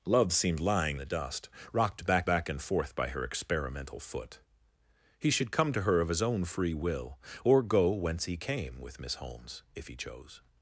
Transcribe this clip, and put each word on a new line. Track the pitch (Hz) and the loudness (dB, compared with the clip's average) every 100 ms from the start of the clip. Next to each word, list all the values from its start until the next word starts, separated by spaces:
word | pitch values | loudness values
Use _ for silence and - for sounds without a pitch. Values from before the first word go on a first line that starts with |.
| 90 | 4
Love | 120 98 | 4 4
seemed | - 92 78 | 2 2 2
lying | 87 101 78 71 | 2 2 0 -2
the | |
dust, | 67 85 67 - - - - | -4 -4 -4 -8 -12 -18 -6
rocked | 113 107 - | 0 0 -2
back | 87 90 | 0 2
back | 87 87 82 | 4 0 0
and | 69 | -6
forth | - 90 69 - | 0 0 0 -4
by | 64 | -4
her | 65 | -4
experimental | 65 - - 80 67 69 67 - | -6 -6 -2 -2 -2 -6 -10 -12
foot. | - - - - _ _ _ _ _ _ _ _ | -8 -10 -10 -18 _ _ _ _ _ _ _ _
He | 151 | 0
should | - 127 | 2 0
come | - 156 | 2 2
to | 110 | 2
her | 98 87 | 4 4
of | 82 | 4
his | 85 | 2
own | 113 110 87 | 2 0 -2
free | - 87 | 0 0
will, | 78 85 71 62 - - - | 0 -2 -2 -6 -12 -16 0
or | 117 135 | 6 6
go | 110 104 90 | 8 6 6
whence | 104 85 82 | 4 -2 -2
he | - 85 | -4 -4
came, | - 139 69 62 | -4 -4 -6 -10
with | 64 - | -12 -10
Miss | 62 - | -10 -8
Holmes, | 64 58 60 - _ - | -8 -12 -14 -16 _ -14
if | - | -12
he | 62 | -10
chose. | - 60 - - _ _ | -10 -12 -16 -20 _ _